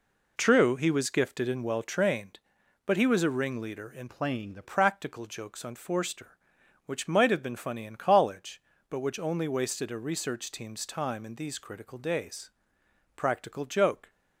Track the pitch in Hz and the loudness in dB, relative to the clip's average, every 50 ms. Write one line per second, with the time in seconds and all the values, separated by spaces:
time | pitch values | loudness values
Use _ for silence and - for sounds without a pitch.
0 | _ _ _ _ _ _ _ - - - 247 262 156 123 127 127 151 165 151 139 | _ _ _ _ _ _ _ 0 4 6 8 8 8 6 4 2 2 2 2 2
1 | 131 - - 147 131 - - - 123 123 127 127 117 113 113 113 113 - - - | 0 2 2 2 2 2 0 -4 -2 -2 -2 -2 -2 -2 -2 -2 -4 -4 0 2
2 | 202 202 143 110 101 95 - - _ _ _ _ _ _ _ _ _ - 196 175 | 2 2 2 -2 -6 -14 -20 -20 _ _ _ _ _ _ _ _ _ 0 2 4
3 | 240 262 240 180 170 156 131 127 135 135 131 117 110 110 104 101 107 113 - 131 | 4 4 4 4 4 2 2 0 0 -2 -2 -6 -6 -8 -8 -10 -12 -14 -12 -14
4 | 123 120 - _ 147 143 131 113 104 101 95 98 - - - 196 190 196 - _ | -14 -14 -8 _ -4 -4 -4 -4 -6 -10 -12 -14 -16 -2 2 4 4 4 2 _
5 | - 143 - 117 117 107 - - 107 107 - - - 123 120 - - - 175 180 | -12 -10 -10 -10 -12 -10 -10 -12 -12 -12 -12 -12 -10 -10 -12 -12 -6 -2 -2 -2
6 | 175 - - - - - _ _ _ _ _ _ _ _ _ _ _ - 135 - | -2 -4 -8 -10 -16 -20 _ _ _ _ _ _ _ _ _ _ _ -8 -8 -6
7 | - - 165 196 240 247 208 151 131 131 120 - - 131 120 113 110 107 107 - | -6 2 4 4 6 4 4 0 -2 -8 -8 -6 -6 -6 -6 -6 -10 -12 -14 -4
8 | - - 202 196 156 104 95 95 - - - - _ _ _ _ _ _ - 131 | 4 8 8 8 8 6 0 -8 -14 -16 -18 -18 _ _ _ _ _ _ -6 -2
9 | 131 139 135 - 175 156 170 170 165 151 131 127 127 123 - - 139 117 120 113 | -2 -4 -4 -2 -4 -4 -2 -2 -2 0 0 0 0 -2 -2 -6 -6 -6 -6 -8
10 | 113 147 165 156 - 139 120 117 - - - - 117 110 110 - - - - 165 | -6 -6 -6 -4 -4 -4 -6 -6 -8 -12 -12 -12 -12 -12 -10 -10 -10 -8 -6 -4
11 | 151 131 117 107 110 110 117 117 156 151 135 - - - 107 101 110 - - 123 | -4 -4 -4 -6 -8 -12 -10 -8 -8 -8 -8 -10 -12 -12 -14 -14 -12 -14 -16 -8
12 | 127 160 170 147 98 85 - - - - _ _ _ _ _ _ _ _ _ _ | -4 -2 -2 -2 -4 -6 -14 -16 -16 -18 _ _ _ _ _ _ _ _ _ _
13 | _ _ _ - - 135 123 - - - - 147 143 127 - 196 202 165 110 _ | _ _ _ 0 0 0 0 0 -6 -12 -10 -10 -10 -4 4 4 4 4 4 _
14 | - _ _ _ _ _ _ _ | -14 _ _ _ _ _ _ _